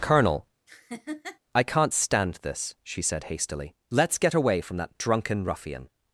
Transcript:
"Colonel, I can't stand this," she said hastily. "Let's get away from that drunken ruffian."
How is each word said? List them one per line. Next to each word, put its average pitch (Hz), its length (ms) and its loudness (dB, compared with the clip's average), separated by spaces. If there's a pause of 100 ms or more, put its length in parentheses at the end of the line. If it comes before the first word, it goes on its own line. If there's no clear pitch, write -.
"Colonel, 117 460 4 (1080)
I 233 80 6
can't 156 300 0
stand 98 520 0
this," - 400 -8
she - 180 -8
said 80 240 -2
hastily. 73 500 -6 (160)
"Let's 143 280 2
get 165 160 2
away 120 280 4
from 87 180 -6
that - 200 -6
drunken 110 460 0
ruffian." 73 440 -6 (260)